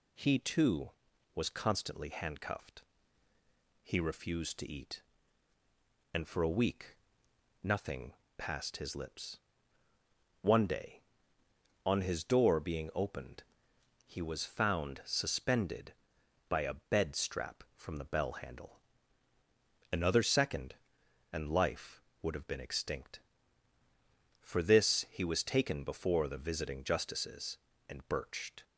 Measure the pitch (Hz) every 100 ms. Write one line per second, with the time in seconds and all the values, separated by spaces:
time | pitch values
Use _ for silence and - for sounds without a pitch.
0 | _ - 143 131 - - 151 78 73 _
1 | _ _ _ - - - 113 101 - -
2 | 78 - 80 76 - - - - _ _
3 | _ _ _ _ _ _ _ _ - 92
4 | 80 - - 85 80 - - 73 - -
5 | _ _ _ _ _ _ _ _ _ _
6 | _ 82 78 90 82 92 113 - - -
7 | _ _ _ _ _ _ 95 104 - 67
8 | 62 - _ - - 71 - - 73 73
9 | 65 - - - _ _ _ _ _ _
10 | _ _ _ _ 95 113 95 67 - -
11 | _ _ _ _ _ _ _ _ 95 98
12 | 92 85 - 127 117 80 78 80 78 -
13 | 101 - 64 - - _ _ _ _ _
14 | _ - 80 78 - - 107 87 71 67
15 | - - - - - 123 87 62 - -
16 | _ _ _ _ _ 80 69 67 _ 107
17 | 85 69 - - 65 - - _ - 76
18 | 67 78 67 - 69 60 - - _ _
19 | _ _ _ _ _ _ _ _ _ 87
20 | 87 107 110 - 139 78 65 - _ _
21 | _ _ _ 85 76 82 85 - - -
22 | _ _ 82 76 - 69 64 - - 69
23 | - - _ _ _ _ _ _ _ _
24 | _ _ _ _ - 90 85 110 - -
25 | - - 87 82 - 135 - 76 69 -
26 | 92 85 73 67 73 80 78 67 67 82
27 | - - - 67 - - _ _ - 69
28 | - 69 - - - - -